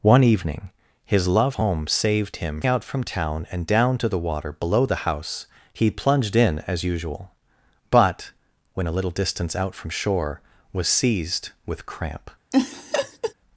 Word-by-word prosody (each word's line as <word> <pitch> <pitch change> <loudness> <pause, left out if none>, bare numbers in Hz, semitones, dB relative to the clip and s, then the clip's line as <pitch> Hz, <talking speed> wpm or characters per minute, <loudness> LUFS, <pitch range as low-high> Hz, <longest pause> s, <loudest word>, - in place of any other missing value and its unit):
One 125 +5 +8
evening 95 - +2 0.3
his 95 -3 +2
love 110 +9 +4
home 95 - -1
saved 105 +4 +1
him 75 -2 -5
out 125 -1 +2
from 130 -3 -4
town 80 -2 -4
and 90 -3 -5
down 120 +4 +4
to 115 - 0
the 95 -3 -1
water 75 -3 -4
below 85 - +2
the 130 - -2
house, 75 -2 -3 0.3
he 110 -1 +2
plunged 135 -7 +1
in 110 -11 +4
as 90 -2 -2
usual, 85 +1 -4 0.6
but, - - +4 0.4
when 90 -3 -2
a - - -3
little 95 -1 -2
distance 85 -3 -2
out 95 0 -2
from 80 - -10
shore, 85 -6 -2 0.3
was 90 -3 -1
seized 95 -9 +2
with - - -8
cramp. - - -9
95 Hz, 155 wpm, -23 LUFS, 80-110 Hz, 0.6 s, One